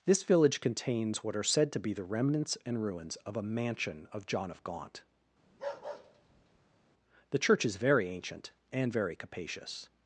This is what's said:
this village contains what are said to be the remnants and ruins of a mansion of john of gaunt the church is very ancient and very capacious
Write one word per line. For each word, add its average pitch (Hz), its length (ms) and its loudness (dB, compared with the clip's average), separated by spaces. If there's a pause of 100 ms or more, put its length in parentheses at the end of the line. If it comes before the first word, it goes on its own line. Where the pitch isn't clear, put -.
this 190 180 4
village 160 380 6
contains 113 600 0
what 107 120 -4
are 104 80 0
said 151 280 4
to - 80 -2
be 104 140 -2
the 98 100 -4
remnants 135 640 0
and 117 180 -2
ruins 87 340 -6
of 107 200 -8
a 107 60 -2
mansion 110 720 -4
of 104 120 -8
john 92 240 -2
of - 140 -14
gaunt 82 380 -10 (2250)
the 139 80 0
church - 260 4
is 101 120 0
very 117 320 4
ancient 87 420 -10 (200)
and 127 220 -2
very 95 220 0
capacious - 720 -10 (160)